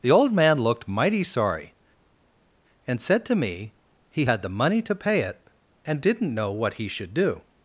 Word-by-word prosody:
The - - +3
old 275 -5 +7
man 155 -5 +6
looked 115 0 -1
mighty 185 - +1
sorry, 105 - -2 1.1
and 125 -3 -3
said 190 - +2
to 245 - +1
me 105 - -3 0.3
he 155 -3 -1
had 120 -7 +1
the 95 - -5
money 150 - +1
to 210 -2 -2
pay 205 +2 +1
it, - - -8 0.4
and 155 -2 -3
didn't 210 - +1
know 105 -2 -2
what 110 +3 -2
he 110 - -6
should 100 - -8
do. - - 0
140 Hz, 190 wpm, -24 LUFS, -, 1.1 s, old